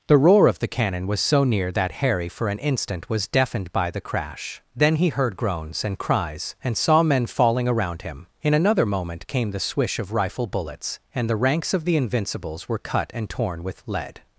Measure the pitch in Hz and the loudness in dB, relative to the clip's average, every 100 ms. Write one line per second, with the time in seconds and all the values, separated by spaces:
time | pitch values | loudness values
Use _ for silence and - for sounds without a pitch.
0 | - 147 151 208 147 - 120 - 107 90 | 6 6 8 8 6 4 -4 0 -2 0
1 | 95 104 - 143 135 107 90 92 92 - | -2 -2 2 2 4 2 0 0 -2 0
2 | 135 95 87 - 110 101 147 131 - - | 0 0 -4 -4 -4 -2 -2 -2 -4 -8
3 | - 110 - 135 131 110 90 107 90 98 | -4 -4 0 0 0 -2 -2 -2 -2 -4
4 | - 95 76 - - - _ 120 151 160 | -4 -4 -4 -10 -12 -14 _ 0 2 4
5 | 170 131 127 92 107 85 78 - 104 98 | 2 2 -2 0 -2 -2 -6 -6 -6 -4
6 | - 120 85 76 - - 127 113 - 156 | 0 0 0 -8 -12 -6 -4 -2 2 4
7 | 165 135 117 - 120 123 123 117 92 82 | 4 2 0 2 2 4 0 0 -2 -4
8 | 87 69 85 _ 151 151 185 208 110 98 | -8 -10 -16 _ 2 4 4 2 2 0
9 | 87 85 - 131 110 95 - - 117 - | -2 -6 -4 -2 -2 -2 -4 -2 -2 -2
10 | 95 110 95 - 113 101 78 73 - - | -2 0 0 -2 -4 -2 -4 -8 -10 -10
11 | _ 127 113 107 131 156 - 180 156 160 | _ -4 -2 2 2 0 -2 -2 0 0
12 | 117 117 101 98 85 92 - 110 - 117 | 2 0 -2 -6 -6 -8 -4 -6 -2 -2
13 | - 117 110 - 104 85 87 - - 95 | -2 -6 -6 -2 -2 -2 -6 -8 -6 -6
14 | 69 - _ | -6 -14 _